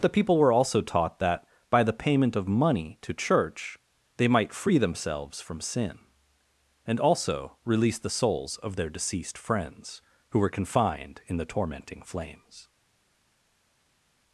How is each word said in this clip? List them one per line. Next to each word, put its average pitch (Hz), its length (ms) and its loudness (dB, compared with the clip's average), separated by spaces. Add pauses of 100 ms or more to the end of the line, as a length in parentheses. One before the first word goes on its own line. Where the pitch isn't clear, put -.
The 185 80 2
people 196 280 4
were 147 140 6
also 117 300 4
taught 82 380 0
that 87 260 0 (240)
by 120 140 6
the 110 100 2
payment 135 420 2
of 95 120 0
money 104 540 0
to - 120 -8
church - 640 -2 (400)
they 123 100 2
might 117 260 4
free 202 240 2
themselves 82 640 -2
from 80 200 -10
sin, 107 380 -6 (840)
and 113 140 -2
also 87 680 0
release 113 340 0
the - 100 -6
souls 80 480 -2
of 104 180 -10
their 87 140 -4
deceased 85 480 -8
friends - 640 -6 (280)
who 113 100 0
were 98 100 2
confined 82 760 -2
in 85 100 -4
the 80 80 -4
tormenting 78 560 -8
flames. - 680 -14 (1700)